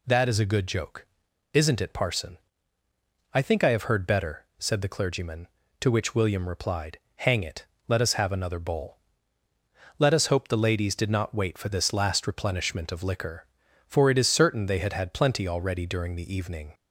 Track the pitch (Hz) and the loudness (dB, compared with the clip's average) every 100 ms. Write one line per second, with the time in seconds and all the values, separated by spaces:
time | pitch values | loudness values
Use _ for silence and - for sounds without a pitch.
0 | - 123 127 107 101 107 92 92 73 - | 2 2 4 2 2 2 0 -6 -6 -14
1 | _ _ _ _ _ 151 156 113 92 - | _ _ _ _ _ 2 2 0 -2 -2
2 | 92 - 92 90 _ _ _ _ _ _ | -2 -2 -8 -18 _ _ _ _ _ _
3 | _ _ _ 135 139 220 151 110 - 107 | _ _ _ -2 2 2 4 2 2 0
4 | 90 101 82 - _ _ - 110 98 - | 2 0 0 -10 _ _ -4 -2 -4 -4
5 | 95 87 85 82 87 _ _ _ 135 117 | -4 -4 -8 -10 -16 _ _ _ 2 2
6 | - 117 110 98 90 87 - 87 78 - | 2 0 2 0 -4 -6 -4 -6 -8 -16
7 | _ _ - 120 82 - - _ - 117 | _ _ 0 2 -2 -12 -20 _ 0 2
8 | 120 - 98 95 90 87 85 82 65 _ | 2 0 0 -2 -4 -6 -4 -6 -8 _
9 | _ _ _ _ _ _ _ _ - _ | _ _ _ _ _ _ _ _ -20 _
10 | 147 156 - 135 - 113 110 110 101 - | 4 4 4 2 2 2 2 2 0 -2
11 | 107 107 107 104 95 - 101 98 - 104 | 0 2 0 -2 -2 -4 -4 -2 0 0
12 | 101 - - - 107 90 - 92 82 85 | 0 0 -4 -4 -4 -2 -4 -6 -6 -6
13 | 92 92 90 82 _ _ _ _ _ 147 | -4 -4 -6 -10 _ _ _ _ _ 4
14 | 135 131 120 - 165 113 98 95 98 - | 4 4 2 4 4 2 -2 -2 -2 -4
15 | 92 - - - 92 85 92 90 87 92 | -6 0 0 0 -4 -2 -4 -4 -4 -4
16 | 87 87 85 95 90 82 76 - _ | -4 -6 -6 -6 -6 -10 -12 -18 _